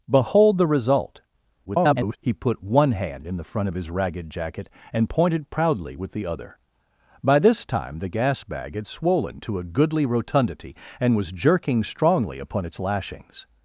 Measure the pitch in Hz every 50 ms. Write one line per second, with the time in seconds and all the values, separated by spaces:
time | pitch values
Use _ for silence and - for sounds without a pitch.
0 | _ - - 135 120 - - 202 214 214 202 175 185 156 151 139 110 123 139 127
1 | 78 - _ - _ _ _ _ _ _ _ _ _ 92 98 - 180 151 143 127
2 | 98 101 - _ _ 123 107 _ - 127 113 _ - 98 113 139 151 143 113 90
3 | 98 78 69 71 73 85 92 87 82 - - 110 101 98 82 92 87 80 85 92
4 | 95 90 78 90 82 78 - 87 82 82 - - 95 - _ - - - - 113
5 | 113 - - - 170 180 165 160 147 _ - 156 165 165 147 98 80 67 67 71
6 | 92 92 - 107 95 85 82 69 57 - - _ _ _ _ _ _ _ _ _
7 | _ _ _ _ - 131 139 147 156 220 233 - - - - 92 64 64 76 80
8 | 98 92 90 110 123 139 139 - - - 73 67 65 - 73 104 107 - - -
9 | 156 175 185 165 104 76 57 - - - 107 90 90 87 82 131 151 160 156 156
10 | 147 120 120 120 110 - - 143 127 104 80 - - 69 - - - - - -
11 | 123 123 117 104 98 87 92 87 - 143 185 175 - - 127 113 107 - - -
12 | 151 165 190 160 113 78 65 67 69 - - 104 90 82 - - 92 95 104 98
13 | - - - - - _ _ - - _ _ _